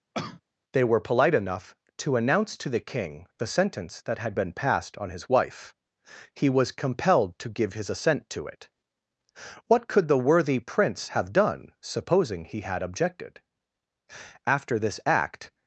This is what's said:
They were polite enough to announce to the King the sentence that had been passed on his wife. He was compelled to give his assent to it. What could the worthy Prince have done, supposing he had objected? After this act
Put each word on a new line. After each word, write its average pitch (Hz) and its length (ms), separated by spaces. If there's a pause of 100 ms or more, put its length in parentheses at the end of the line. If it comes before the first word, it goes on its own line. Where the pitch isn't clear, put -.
(720)
They 135 100
were 113 160
polite 131 340
enough 95 440 (220)
to 135 180
announce 147 400
to - 120
the 113 120
King 87 480 (100)
the 113 80
sentence 170 540
that 113 180
had 110 160
been 95 180
passed 113 460
on 98 140
his 85 180
wife. - 460 (580)
He 143 160
was 131 220
compelled 123 680
to 117 140
give 101 240
his 107 160
assent 139 400
to 80 160
it. - 220 (1000)
What 233 200
could 180 200
the 143 100
worthy 139 420
Prince - 500
have 98 260
done, 131 480
supposing 110 640
he 110 160
had 95 200
objected? 92 600 (1040)
After 127 320
this 104 260
act 131 460 (160)